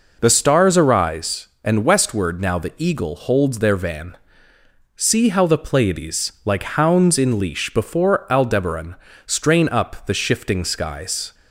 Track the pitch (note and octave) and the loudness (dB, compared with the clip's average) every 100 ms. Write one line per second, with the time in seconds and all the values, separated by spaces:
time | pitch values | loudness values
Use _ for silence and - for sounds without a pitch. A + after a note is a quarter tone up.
0 | _ _ A#2 - D3 D3+ F#3+ F3 C#3+ A2 | _ _ 2 2 2 4 4 4 4 4
1 | E2 D#2+ - - - _ A2+ A2 A#2+ G3+ | 0 -4 -8 -10 -12 _ -2 0 2 2
2 | - G#2+ F2 F2 F#2+ F2+ F2 - E3 C3 | 0 -2 -2 -2 -2 -2 -6 -4 -4 -2
3 | D#2 - - C3 C#3+ A2 G#2+ G2 F2 D2+ | -6 -6 0 2 2 2 0 2 -2 -8
4 | E2+ - _ _ _ _ _ _ _ _ | -14 -18 _ _ _ _ _ _ _ _
5 | - A3 A#3 F#3 F3 D3+ - C#3 G#2 E2 | 0 2 2 2 2 2 0 0 0 -2
6 | D#2 - - _ G#2 G2+ - - D#3 F3+ | -8 -8 -8 _ -4 -4 -4 0 2 4
7 | F3+ D#3 C3 A2 F#2 C#2+ - A#2 - E3+ | 4 2 0 0 -4 -6 -4 -4 -2 -2
8 | F#3 G3 - C3 B2+ G#2+ F2+ D#2+ E2 F#2 | 0 0 0 0 0 0 -2 -6 -10 -16
9 | - - - - D3 E3+ D#3+ A#2 G2 - | -20 -20 -10 -2 2 2 2 0 -4 -8
10 | - - - B2 - F#2+ F2 - D#2+ D2 | -6 -4 -2 -2 -2 -4 -4 -6 -8 -8
11 | - - - _ _ | -10 -8 -10 _ _